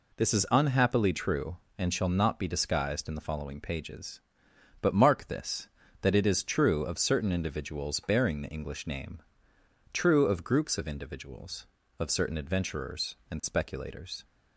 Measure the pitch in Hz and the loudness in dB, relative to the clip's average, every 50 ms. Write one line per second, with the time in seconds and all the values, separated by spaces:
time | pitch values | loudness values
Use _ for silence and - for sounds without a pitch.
0 | _ _ _ - 113 - - 104 95 - 117 131 151 147 127 135 123 120 - 123 | _ _ _ 0 2 2 4 2 2 4 4 4 4 4 4 4 4 4 4 4
1 | 104 95 80 - - - 80 71 69 78 87 - _ _ _ - 92 90 - - | 4 4 2 2 0 0 0 0 -2 -4 -8 -10 _ _ _ -2 0 0 0 0
2 | 98 90 87 95 104 110 - _ 101 85 90 - - - 90 76 69 71 73 - | 0 2 4 4 4 2 2 _ -4 -2 -2 -2 0 0 0 0 0 0 -4 -4
3 | - - 78 78 - - 78 73 73 69 69 76 - - 85 80 78 - - - | -4 -6 -8 -6 -4 -4 -4 -4 -4 -8 -8 -10 -6 -4 -4 -4 -4 -8 -14 -12
4 | 95 - - - _ _ _ _ _ _ _ _ - _ _ - - - - 98 | -12 -14 -16 -16 _ _ _ _ _ _ _ _ -20 _ _ -2 -2 2 4 6
5 | 123 147 139 - - - - - - - - - - _ _ _ - - _ - | 6 6 6 2 -4 -10 -10 -8 -6 -8 -8 -8 -10 _ _ _ -20 -20 _ 0
6 | - 98 92 101 98 104 92 - - - - - 151 120 82 76 71 - 85 - | 2 4 4 6 4 4 2 2 -2 -2 2 4 4 4 4 2 0 -2 -2 -2
7 | - - 139 113 110 98 87 87 80 78 69 - 73 - 78 73 71 73 71 - | 2 2 2 2 2 0 0 0 -2 -2 -4 -4 -6 -6 -6 -6 -4 -4 -4 -4
8 | - - 101 120 131 98 76 73 71 - - 78 73 73 71 - - 80 69 67 | -2 0 2 2 2 0 0 -2 -6 -6 -8 -8 -6 -6 -8 -6 -6 -6 -6 -6
9 | 67 - 82 82 _ _ _ _ _ _ _ _ _ _ _ _ _ _ - - | -6 -10 -12 -16 _ _ _ _ _ _ _ _ _ _ _ _ _ _ -8 0
10 | - 175 160 147 143 - 101 85 - - 123 147 156 - - - 73 78 73 71 | 2 4 6 6 4 4 2 -2 0 2 2 2 2 0 -4 -4 -2 -4 -6 -6
11 | - 73 73 - - 69 - - - 95 - - - _ _ _ _ _ _ _ | -6 -8 -10 -12 -10 -14 -12 -12 -12 -12 -12 -14 -14 _ _ _ _ _ _ _
12 | 82 78 - - 90 - 78 78 71 73 92 95 92 - - 76 65 65 - - | -2 -2 2 0 0 0 0 -4 -2 0 0 0 0 -2 -4 -6 -6 -6 -6 -6
13 | - - - _ _ _ 80 78 - - - 85 78 - - 67 67 - - - | -6 -8 -8 _ _ _ -6 -6 -6 0 0 0 -2 0 -6 -6 -6 -8 -8 -10
14 | 85 - - - - _ _ _ _ _ _ | -12 -12 -12 -14 -14 _ _ _ _ _ _